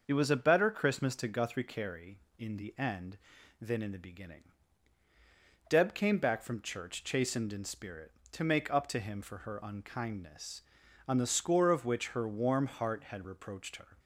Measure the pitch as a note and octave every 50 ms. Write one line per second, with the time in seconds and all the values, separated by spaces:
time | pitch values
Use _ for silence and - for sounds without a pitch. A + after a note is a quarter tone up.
0 | _ - C#3+ C#3+ D3 C3 C#3+ B2 - D3+ E3 F3+ G#3 A3 G#3+ - - C#3+ C3 -
1 | C#3+ C3 B2 - - A2+ G2+ A#2+ A#2 - - C3 A#2+ - - A#2 G#2+ G2 F2 E2
2 | E2+ F#2 G2+ - _ _ _ - A2+ A2 G#2+ G2+ G2+ A2 - - C3+ B2+ G2+ F2+
3 | F2+ F#2 G2 G2+ _ - - - - - _ _ A2+ A2 A#2+ A2 A2 G#2 G2 F#2
4 | F2 F#2+ F2 F2+ F#2+ F2 D#2+ D2 - - _ _ _ _ _ _ _ _ _ _
5 | _ _ _ _ - _ _ _ _ _ _ _ _ - D3+ D#3+ F#3 G3+ - -
6 | G3+ G#3 G#3 F#3+ C#3+ B2 A2+ A2 - - A#2+ G#2+ - - - G2+ F2 F2 - -
7 | - - - C3+ B2+ B2 - B2 A2+ G#2 G2+ G2+ G2 - - - - F#2+ E2+ D#2+
8 | D#2 - _ _ _ - - - D#3+ D#3+ D#3 D3+ D3+ - C#3+ C#3+ C#3+ - - B2
9 | G2 A2 G#2 G2+ G2 - G#2 G2+ - A2+ G#2 G#2 G#2+ G#2 G2+ G2+ - - - B2+
10 | A#2 A2+ G#2+ G2 F2 D#2+ D2 - - - - - _ _ _ - - - - -
11 | - - C3 B2+ B2 A#2+ - - - - F3 F3 F3+ F3 F3 D3 A#2+ A#2+ A#2+ A#2
12 | - - - B2 A2+ A2 G#2 G#2+ A#2+ B2+ C3 C3+ C#3 B2 - - A#2 A2+ A2 G#2+
13 | - - A2+ G2+ F#2 F#2+ F#2 - - - G2 F#2+ - - - - - - - -
14 | _